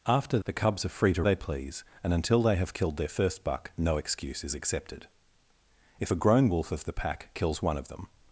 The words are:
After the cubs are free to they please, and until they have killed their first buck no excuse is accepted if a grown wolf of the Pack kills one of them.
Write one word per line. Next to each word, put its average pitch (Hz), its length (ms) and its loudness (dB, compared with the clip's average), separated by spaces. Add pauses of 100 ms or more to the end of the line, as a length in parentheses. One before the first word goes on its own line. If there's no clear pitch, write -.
After 120 360 2
the 98 80 -4
cubs 104 320 0
are 95 40 -4
free 95 260 4
to 92 80 0
they 101 120 4
please, 69 480 -6 (200)
and 90 100 0
until 117 300 4
they 110 140 4
have 87 180 -2
killed 80 220 -2
their 76 120 -2
first - 340 -2
buck - 340 -6
no 82 200 2
excuse - 480 -6
is 71 100 -6
accepted - 540 -6 (920)
if 101 120 -2
a 101 40 2
grown 110 340 6
wolf 82 240 0
of 76 120 -6
the - 80 -6
Pack - 420 -6
kills 80 280 -2
one 80 140 0
of 67 120 -8
them. - 200 -14 (220)